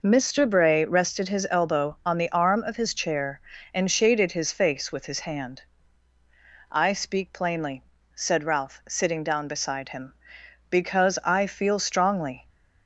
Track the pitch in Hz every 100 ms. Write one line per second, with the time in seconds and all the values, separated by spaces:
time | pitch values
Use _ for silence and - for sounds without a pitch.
0 | 202 247 - - 277 190 160 156 156 180
1 | 180 - 190 202 190 180 170 151 147 -
2 | 175 170 170 175 175 208 220 233 226 -
3 | 165 147 139 139 - - - 185 190 -
4 | 190 233 180 180 156 - 180 139 - 139
5 | - 139 - 147 127 131 _ _ _ _
6 | _ _ _ _ - - - 151 175 202
7 | - 190 185 - 180 170 151 131 _ _
8 | _ - - 165 151 147 135 - - -
9 | 180 160 156 151 147 147 - 135 135 135
10 | 131 _ - - - _ _ 180 180 190
11 | 185 185 - 185 202 - 202 202 - 185
12 | 185 196 147 127 _ _ _ _